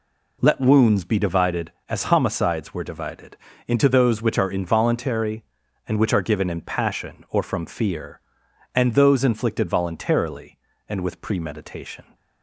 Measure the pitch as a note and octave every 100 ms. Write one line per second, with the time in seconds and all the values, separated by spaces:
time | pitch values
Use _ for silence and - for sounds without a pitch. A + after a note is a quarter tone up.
0 | _ _ _ _ C#3 D3 C3 C#3+ A#2 G#2
1 | F2 G#2+ G2 F#2 F2+ F2 E2+ _ _ A2
2 | - E3+ A#2+ - F#2+ E2 - F2+ E2+ D#2+
3 | D2+ D#2 - - - - - A#2 C#3 C3
4 | B2 G#2+ A2+ - G2 G2 F2+ A2 A#2 A#2
5 | C3+ A2+ A2 A2 _ _ _ _ - G#2+
6 | G#2+ A2 F#2+ G2 F2+ E2+ - - A2+ -
7 | D#2+ - - G#2+ - F2+ E2 - G#2+ D#2+
8 | D2 D2 _ _ _ _ _ - B2 A#2
9 | C#3+ C3+ C3 A2 A#2+ - F#2+ F#2 F2 E2
10 | - D3 E2 D2 D2 _ _ _ _ G#2
11 | F2+ - - F#2+ D#2+ D2+ - E2 - -
12 | - _ _ _